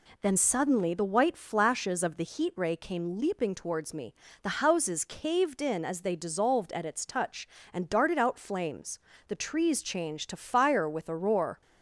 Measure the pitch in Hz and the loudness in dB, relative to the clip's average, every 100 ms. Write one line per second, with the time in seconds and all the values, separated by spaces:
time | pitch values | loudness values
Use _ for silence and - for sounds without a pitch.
0 | - - 202 190 - 247 285 247 170 175 | -20 -2 2 4 2 2 4 4 2 0
1 | 196 214 320 - - 214 220 247 196 175 | 2 4 2 0 -2 4 4 2 -2 0
2 | 175 156 165 - 330 - 170 170 - 175 | -2 -2 -8 -2 -4 0 -2 -2 -6 -4
3 | 175 190 294 415 208 185 170 160 151 156 | -4 -2 -2 0 -2 -2 -4 -4 -4 -10
4 | 113 _ - - 196 175 285 339 196 170 | -10 _ -20 -10 -6 2 4 4 2 -4
5 | - - 311 349 359 262 285 190 160 180 | -6 -6 -2 0 0 0 -2 -2 -2 -4
6 | 185 175 170 156 226 262 180 - 160 - | -4 -4 -4 0 2 2 -2 -6 -6 -8
7 | - 262 - - - - - - 175 208 | -6 -4 -4 -8 -16 -20 -8 -6 0 2
8 | 311 311 240 - - 190 165 98 - - | 4 4 0 0 -6 -4 -4 -6 -12 -14
9 | _ - _ 202 - 302 339 269 - 185 | _ -20 _ -8 -4 2 2 2 -2 -4
10 | 165 151 - 190 - 247 277 254 156 156 | -4 -6 -8 -10 0 4 4 4 0 -4
11 | 165 165 190 208 151 - _ _ | -6 -2 2 2 0 -4 _ _